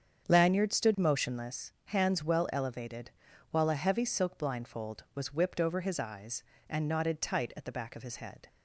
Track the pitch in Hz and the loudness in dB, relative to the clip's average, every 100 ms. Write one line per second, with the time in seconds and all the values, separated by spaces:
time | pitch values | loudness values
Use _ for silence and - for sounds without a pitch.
0 | _ _ - 175 180 190 208 - 220 208 | _ _ 4 6 6 4 2 4 2 4
1 | 170 143 - 123 120 - - _ - 202 | 2 2 0 -4 -6 -8 -14 _ -4 0
2 | 190 185 151 165 175 139 131 123 117 117 | 2 2 2 0 2 -2 -2 -4 -8 -8
3 | 123 _ - - _ 160 156 147 170 196 | -12 _ -20 -20 _ 2 2 2 2 2
4 | 240 - 180 - 143 123 117 117 107 110 | 0 0 0 0 -2 -2 -6 -6 -6 -8
5 | - - 135 139 180 - 165 180 180 170 | -10 -8 -4 0 0 2 0 0 -2 -4
6 | 113 101 107 - _ _ - 151 151 160 | -6 -8 -10 -12 _ _ -6 -4 0 0
7 | 160 160 - 180 120 - - 123 117 - | 0 -2 -2 -2 -2 -6 -8 -6 -8 -10
8 | 120 - 110 - - _ | -12 -10 -12 -14 -20 _